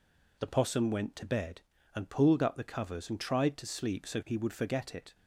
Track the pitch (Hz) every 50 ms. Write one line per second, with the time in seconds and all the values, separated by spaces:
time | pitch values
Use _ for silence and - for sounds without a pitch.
0 | _ _ _ _ _ _ _ _ 113 - - 135 123 - - 123 117 113 107 104
1 | 104 - - - 113 95 127 110 87 82 95 - _ _ _ _ _ _ _ 110
2 | 98 - - - 139 156 160 135 135 - - - 113 - - 127 110 92 90 85
3 | - - 113 101 - - 131 127 139 147 143 - - - - - - 110 95 101
4 | - - - 113 - - 117 110 110 113 - - 117 98 131 131 113 - - 87
5 | - - - _ _